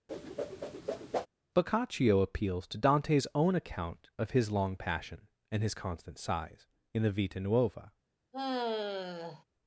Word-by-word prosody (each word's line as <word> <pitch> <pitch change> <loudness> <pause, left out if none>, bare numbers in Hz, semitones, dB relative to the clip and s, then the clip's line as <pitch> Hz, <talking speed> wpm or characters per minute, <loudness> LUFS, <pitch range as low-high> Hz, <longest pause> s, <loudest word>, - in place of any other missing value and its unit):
Boccaccio 170 - +4
appeals 95 -2 -1
to 105 - -7
Dante's 145 +2 +5
own 170 +6 +5
account 90 - -4
of 110 -2 -2
his 120 -5 +4
long 95 -2 +1
passion, 85 +1 -5 0.2
and 110 -1 -1
his 110 -2 +1
constant 90 -5 -8
sighs, - - -4 0.3
in 110 - +1
the 110 -2 +4
Vita 95 -2 -2
Nuova. 105 0 +2
105 Hz, 110 wpm, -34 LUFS, 95-135 Hz, 0.3 s, Dante's